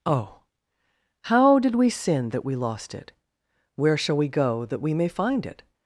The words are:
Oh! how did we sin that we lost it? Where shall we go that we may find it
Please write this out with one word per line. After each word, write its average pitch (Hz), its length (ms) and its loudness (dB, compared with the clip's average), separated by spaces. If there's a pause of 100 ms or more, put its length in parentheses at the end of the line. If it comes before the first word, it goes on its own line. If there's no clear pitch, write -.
Oh! 131 360 -4 (840)
how 269 340 6
did 240 160 0
we 247 140 4
sin 139 400 -2
that 120 140 -4
we 135 120 -4
lost 117 400 -6
it? - 160 -16 (640)
Where 151 220 2
shall 147 200 -2
we 147 100 0
go 123 380 -2
that 117 160 -6
we 156 120 -2
may 170 140 0
find 226 380 -2
it - 180 -14 (220)